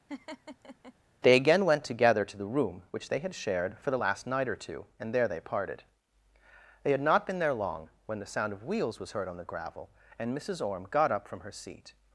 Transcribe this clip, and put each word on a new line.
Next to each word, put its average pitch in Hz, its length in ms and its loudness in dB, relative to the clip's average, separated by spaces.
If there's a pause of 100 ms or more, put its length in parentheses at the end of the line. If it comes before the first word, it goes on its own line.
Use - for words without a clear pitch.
(1200)
They 127 140 10
again 156 260 6
went 151 220 4
together 113 400 4
to 101 120 -16
the 98 80 -6
room 98 460 -2
which - 160 -8
they 131 120 -2
had 180 140 -6
shared 95 460 -2
for 139 120 -2
the 127 60 0
last 101 300 -2
night 127 240 -2
or 98 60 -2
two, - 300 -12 (140)
and 113 140 -6
there 123 140 4
they 85 120 -4
parted. 90 440 -4 (1000)
They 143 80 2
had 135 100 2
not 170 260 4
been 190 100 -4
there 156 160 2
long 85 360 -4 (180)
when 107 120 -4
the 98 60 -8
sound 107 280 -2
of 98 120 -12
wheels 165 340 -4
was 92 120 -10
heard 98 160 -4
on 90 100 -8
the 87 80 -10
gravel, 82 460 -10 (260)
and 117 160 -4
Missus 156 280 -6
Orme 92 280 -4
got 147 220 4
up 104 160 -2
from 101 140 -10
her 104 100 -12
seat. - 420 -16 (220)